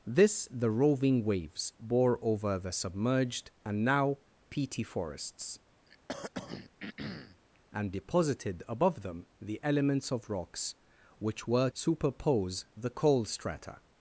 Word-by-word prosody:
This 210 Hz, -, +6 dB
the 120 Hz, -3 st, 0 dB
roving 135 Hz, 0 st, +5 dB
waves 95 Hz, -4 st, -2 dB
bore 120 Hz, +1 st, +4 dB
over 105 Hz, -3 st, +1 dB
the 95 Hz, 0 st, -7 dB
submerged 120 Hz, +7 st, 0 dB
and 105 Hz, +1 st, -1 dB
now 140 Hz, +1 st, +4 dB, 0.3 s
peaty 135 Hz, -4 st, -3 dB
forests, 115 Hz, -, -6 dB, 2.1 s
and 105 Hz, 0 st, -3 dB
deposited 105 Hz, -, 0 dB
above 120 Hz, -, +2 dB
them 90 Hz, -2 st, -10 dB
the 105 Hz, 0 st, -7 dB
elements 140 Hz, -2 st, +2 dB
of 120 Hz, -3 st, -3 dB
rocks 90 Hz, -5 st, -4 dB, 0.4 s
which 110 Hz, +2 st, -4 dB
were 125 Hz, +3 st, +4 dB
superpose 130 Hz, -, 0 dB
the 115 Hz, +3 st, -4 dB
coal 130 Hz, -2 st, +4 dB
strata. -, -, -6 dB
120 Hz, 110 wpm, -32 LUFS, 105-135 Hz, 2.1 s, This